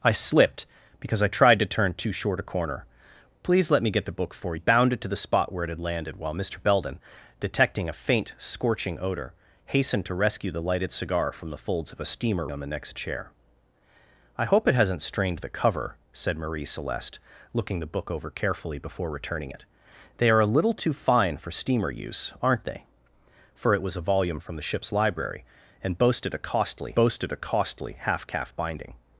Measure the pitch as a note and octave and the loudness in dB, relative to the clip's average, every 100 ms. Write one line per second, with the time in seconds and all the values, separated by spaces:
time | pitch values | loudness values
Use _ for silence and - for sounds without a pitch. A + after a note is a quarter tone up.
0 | B2 G#2 - D3+ G#2 - - _ _ _ | 4 2 4 6 6 4 -14 _ _ _
1 | A#2 G#2 G2+ - B2+ A2 G2+ - G2 F2 | -2 0 0 6 8 8 4 0 0 0
2 | A2+ F#2 G#2 F2+ - F#2 D#2+ C2 - _ | -4 -2 -2 -2 -4 -4 -4 -6 -12 _
3 | - - _ _ - F#3 E3 C#3+ A2+ G2 | -20 -20 _ _ 2 2 4 4 4 0
4 | G2 E2+ F2+ - F#2 E2 G2 A#2 B2 B2 | -2 -4 -6 -4 -6 -2 4 6 4 2
5 | G2+ G2 - G2 - F#2 E2 E2 E2+ E2+ | -4 -4 2 2 2 -4 -4 -4 -4 -4
6 | D2+ F#2+ D#2 E2 - - G#2 G2 D2 C2+ | -6 -6 -6 -4 -4 -2 2 2 0 -10
7 | - - - _ G2+ - B2+ - E2+ - | -18 -20 -20 _ -4 2 2 2 -4 -4
8 | - A#2 - - - - A#2+ A2 G2 D#2 | 0 0 0 -8 -8 -2 -2 0 -4 -4
9 | F#2+ F2 C2 _ _ _ - C3+ C3 A2 | -4 -4 -8 _ _ _ -2 0 2 0
10 | - F#2 G#2 - F#2+ E2 E2+ F#2 F2+ - | -2 0 0 0 -4 -4 -2 -2 -2 -4
11 | E2 F2+ D2 - E2 D2+ - F2 D#2+ - | -2 0 -2 -4 -10 -8 -4 -4 -4 -6
12 | D#2 - A#2 F#2 C#2+ C#2+ C#2+ D2 - - | -6 -2 -2 0 -2 -6 -6 -8 -8 -8
13 | - C2 - _ _ _ _ _ _ _ | -6 -8 -10 _ _ _ _ _ _ _
14 | _ _ _ - A#2 G#3 - B2+ G2+ E2+ | _ _ _ -6 2 4 4 4 4 2
15 | - - F#2+ E2+ C2+ - A#2+ E2 A1 - | -2 0 0 -2 -6 0 0 2 -8 -12
16 | _ - - D#2 D#2 D#2+ C#2+ - C#2+ A#1 | _ -4 -4 -2 -4 -4 -4 -4 -6 -4
17 | - - _ - - A#2 - F2+ D#2 G2 | -4 -6 _ -20 -6 -6 -2 -4 -2 -6
18 | - E2 E2 - G2+ F2+ E2+ D2 D2 - | -4 -6 -6 -2 -2 -2 -6 -8 -10 -6
19 | E2+ C#2+ - E2 C#2 - - _ _ - | -6 -6 -6 -6 -8 -12 -20 _ _ -20
20 | - - A#2+ A2 G#2+ B2 G#3+ A3+ E3 C#3 | -20 2 4 6 6 4 2 0 -2 0
21 | - B2 F#2+ D2 - - - B2 D#2+ A1+ | 4 4 4 -2 -6 -6 0 0 0 -4
22 | G#1+ - - - B2+ A#2+ - - _ _ | -8 -6 -6 -2 0 0 -2 -10 _ _
23 | _ _ _ _ _ _ A#2+ G2+ F#2 F2 | _ _ _ _ _ _ 2 2 0 -4
24 | E2+ G2 F2+ D#2 - D#2+ - - - G#2 | 0 2 2 -2 -6 -8 -4 -4 -2 0
25 | G#2+ E2 A#1 G1+ - - _ _ F#2+ F2 | 0 0 -6 -8 -16 -20 _ _ -6 4
26 | B2 B2 G2 - - A#2 G#2 - B1 - | 4 4 -2 -6 -2 0 0 -2 -2 4
27 | A#2 - F2+ - - A2 - - A#1+ - | 4 2 -4 -6 -2 0 0 -4 -10 -4
28 | - F2 - D#2 B1+ - E2 D#2 - - | -2 -2 -2 -6 -6 -6 -6 -6 -12 -18
29 | _ | _